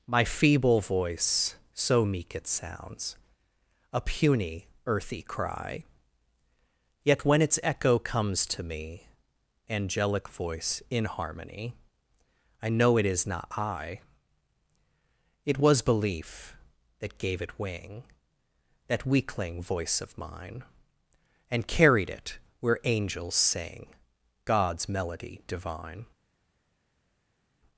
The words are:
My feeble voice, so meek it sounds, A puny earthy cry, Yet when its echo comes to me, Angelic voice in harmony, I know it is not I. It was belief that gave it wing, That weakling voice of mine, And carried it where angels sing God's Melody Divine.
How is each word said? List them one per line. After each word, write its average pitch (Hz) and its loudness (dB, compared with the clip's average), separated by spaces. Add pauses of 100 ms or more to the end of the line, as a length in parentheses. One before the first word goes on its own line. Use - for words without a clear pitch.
My 120 4
feeble 127 4
voice, 90 -2 (160)
so 120 2
meek 95 -2
it - -8
sounds, - -8 (760)
A 131 -2
puny 104 2 (180)
earthy - -2
cry, - -6 (1200)
Yet 143 4
when 147 6
its - 2
echo 131 2
comes 104 0
to - -6
me, 80 -10 (600)
Angelic 101 0
voice 82 -6
in 113 0
harmony, 82 -8 (880)
I 113 -2
know 117 6
it 101 4
is 92 0
not 87 -4 (100)
I. 90 -6 (1500)
It 135 0
was 143 6
belief 104 0 (440)
that - -10
gave 90 -2
it - -8
wing, 98 -8 (840)
That 120 -2
weakling 98 0
voice 87 -2
of - -10
mine, 82 -12 (880)
And 120 -2
carried 131 6
it - -12 (220)
where 117 2
angels 98 -2
sing - -2 (580)
God's 92 2
Melody 87 -6
Divine. 87 -8 (1700)